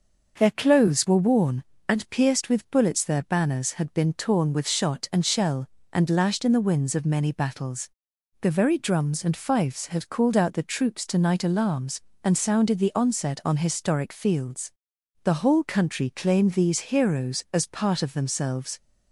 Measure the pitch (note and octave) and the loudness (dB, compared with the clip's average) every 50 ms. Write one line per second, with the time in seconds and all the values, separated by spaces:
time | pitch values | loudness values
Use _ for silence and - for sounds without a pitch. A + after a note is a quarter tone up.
0 | _ _ _ _ _ _ _ - G#3+ G#3+ - - - C#4 C#4+ C#4+ A#3+ F3+ D3 - | _ _ _ _ _ _ _ 2 2 2 2 2 4 4 6 6 6 4 2 0
1 | - - F#3 F#3+ F3+ A3+ C4 A#3 F3 C#3 B2 B2+ - - - - _ - G#3+ G#3+ | 2 2 2 4 4 4 2 2 2 0 0 -4 -6 -10 -20 -10 _ -2 -2 -2
2 | - _ - - C4 C4+ C4 - - - B3 G#3+ - _ - C4+ A#3 F3+ - - | -4 _ 0 2 2 2 2 0 0 -2 -2 -2 -2 _ 2 2 2 2 0 -2
3 | - - D3+ C#3+ D3 _ F3+ F3 E3+ D3 C3+ B2+ B2+ - - - E3 D3+ _ E3 | -2 -2 -2 -2 -2 _ 0 0 0 0 -2 -2 -4 -6 -4 -4 -6 -2 _ 0
4 | D#3 D#3+ D#3+ - - - G#3+ F3+ D#3+ D3+ C#3+ D3+ C#3+ - - - - D#3+ C3+ - | 0 0 -2 -2 -2 0 2 2 2 2 0 -2 -2 -2 -2 -2 -2 -2 -2 -4
5 | - - - F3+ E3 - - A3+ G3+ E3 C#3 C3 C3+ - - - - _ - F3 | -6 -2 -2 0 0 0 0 0 0 0 0 -2 -6 -10 -14 -20 -20 _ 0 0
6 | F3 D#3 E3+ F3 F3+ G3+ G3+ - - B3 A#3 A#3+ G#3 G3 F3 D3 C3+ C3+ - D#3+ | 2 2 2 2 2 0 0 0 0 2 2 2 2 2 2 2 0 0 -2 -2
7 | D3 D3+ D3+ D3+ D3 D3+ D3 - C#3+ C3+ - - C#3 C3 B2+ B2+ - - _ _ | 0 0 0 0 0 -2 -2 -2 -4 -6 -4 -6 -8 -8 -8 -10 -12 -14 _ _
8 | _ _ _ _ _ _ _ _ - F#3 D#3 F#3 G#3 C#4+ E4+ C#4 - - F#3 D#3+ | _ _ _ _ _ _ _ _ -2 -2 0 2 2 2 0 -2 0 0 0 0
9 | D3 D3 D3+ D#3 - F3 E3 - - - C4+ A#3+ E3+ C3+ C3 - - - F3 E3+ | 0 -2 -4 -2 -2 -2 -4 -2 -2 0 0 0 0 -2 -4 -8 -10 -6 -6 -6
10 | - _ - - A#3 A#3+ G#3+ G#3+ F3 E3+ - E3 D#3+ - - - C4+ A#3 - - | -6 _ -2 0 0 2 2 2 2 2 0 -4 -6 -6 -4 -2 -2 -2 -2 -6
11 | - - - F3+ F3 F3 F3+ F3+ - F3 F3 G3+ A3+ G#3 D#3+ C3+ C3 C3+ - - | -8 -2 0 2 2 2 2 0 0 0 0 0 0 -2 -2 -4 -6 -8 -10 -12
12 | - - - _ - G3 F3+ - - G#3+ G#3 A3 A3+ G#3+ A3 F3+ G3 G3 _ G#3+ | -14 -20 -20 _ 0 0 0 0 0 0 2 2 2 2 2 0 0 0 _ 0
13 | A#3+ B3 A3+ - - C#3+ C#3 - - D#3+ D#3 D3 E3 E3 - - _ - D#3+ C#3+ | 0 0 -2 -2 -4 -4 -6 -4 -2 -2 0 0 0 -2 -4 -2 _ -2 0 0
14 | C#3 - - - - G#3+ F3+ C#3+ C3 B2 B2+ - - - _ _ _ _ _ _ | -2 -6 -10 -4 -2 0 0 0 -2 -6 -10 -12 -12 -14 _ _ _ _ _ _
15 | _ _ _ _ _ F#3 E3 D3+ F3 C4 D4+ D#4+ D4+ - - G3+ F3+ D#3 - - | _ _ _ _ _ -2 -2 2 2 2 2 2 0 0 0 0 0 0 0 -4
16 | C#3 B2+ _ - - F#3 F#3 F#3+ G3+ G3+ F3 F#3 F3+ F3 E3+ - - - B3+ C#4 | -4 -4 _ -4 0 2 2 4 2 2 2 2 2 2 0 -2 -4 -2 0 0
17 | C4 G#3 D#3 C3+ B2+ B2+ B2+ - - _ - F3 - _ - - G#3 G3+ F3+ - | 2 2 0 -2 -2 -4 -6 -8 -8 _ -4 -4 -4 _ -6 -4 -2 -2 0 0
18 | E3 C#3 - D3 C3+ C3 - - D3 C3 C3 C3 C3 - - - _ _ _ _ | -2 -4 -2 -4 -4 -4 -4 -4 -4 -4 -4 -6 -8 -10 -14 -14 _ _ _ _
19 | _ _ | _ _